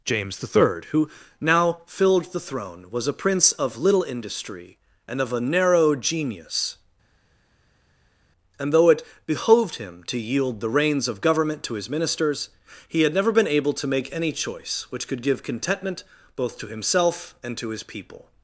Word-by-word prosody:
James 100 -6 -2
the - - -8
Third., - - +3
who 155 0 +1 0.3
now 170 +2 +3
filled 185 0 +2
the 175 - -3
throne, 95 - -9
was 120 +3 -3
a 145 - +1
prince 185 +1 +5
of - - -4
little 195 -1 +4
industry 105 - -9 0.3
and 130 +3 -3
of 130 -3 -3
a 120 - -1
narrow 165 +2 +4
genius; 130 - -2 1.8
and 140 +2 -4
though 165 +1 +7
it 160 - +6 0.2
behoved 225 +5 +4
him 90 -2 -13
to 125 - -3
yield 125 -1 -2
the 115 - -3
reins 145 -1 +2
of 105 -5 -7
government 160 -1 +1
to 115 - -4
his 105 0 -7
ministers, 155 -1 -1 0.4
he 160 -1 +1
had 155 +1 +2
never 205 +4 +3
been 225 0 +4
able 145 0 +2
to 140 - -5
make 135 -1 -1
any 165 -1 -1
choice - - -5
which 125 -1 -6
could 130 -3 -5
give 135 -2 0
contentment 190 - -4 0.3
both 125 -2 -4
to - - -9
himself 170 - 0
and 120 -1 -7
to 115 - -6
his 110 -2 -7
people. - - -15
145 Hz, 175 wpm, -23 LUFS, 120-170 Hz, 1.8 s, though